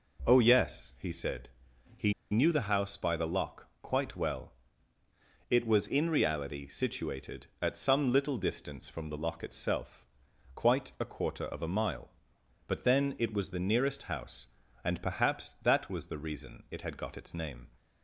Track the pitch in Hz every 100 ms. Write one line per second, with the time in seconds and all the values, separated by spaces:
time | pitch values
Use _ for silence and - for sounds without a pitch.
0 | _ - - 127 113 123 82 - - -
1 | 92 82 80 65 - - - - - -
2 | 107 - _ 107 156 156 101 101 98 -
3 | 87 82 80 92 78 - - _ - 131
4 | 139 92 80 67 64 _ _ _ _ _
5 | _ _ _ _ _ 120 117 107 - 139
6 | 165 151 87 76 71 71 69 - 127 -
7 | 78 67 - 67 - _ 87 - - 139
8 | 135 131 139 123 85 - - 69 - -
9 | 78 76 82 - - - - 82 58 -
10 | _ _ _ _ - - 117 135 - -
11 | 113 - 85 - 82 73 82 98 107 65
12 | - _ _ _ _ _ - 95 123 135
13 | 143 139 113 104 92 90 95 113 139 -
14 | - 73 58 - - _ _ - 90 90
15 | 90 - 123 147 - - 117 139 - 90
16 | - 76 78 71 62 58 - 82 85 76
17 | 71 - - 85 78 62 60 - _ _